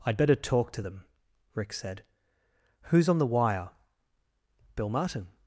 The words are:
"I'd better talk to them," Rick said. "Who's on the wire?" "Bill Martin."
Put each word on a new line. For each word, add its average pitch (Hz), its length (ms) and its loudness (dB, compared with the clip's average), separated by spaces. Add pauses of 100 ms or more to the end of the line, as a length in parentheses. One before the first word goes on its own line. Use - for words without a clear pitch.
"I'd 113 160 -2
better 147 180 6
talk 123 380 0
to - 80 -8
them," 95 260 -12 (500)
Rick 104 180 -6
said. 95 300 -12 (800)
"Who's 165 280 4
on 170 80 2
the 147 80 2
wire?" 113 460 -2 (1040)
"Bill 104 140 -4
Martin." 120 400 -4 (160)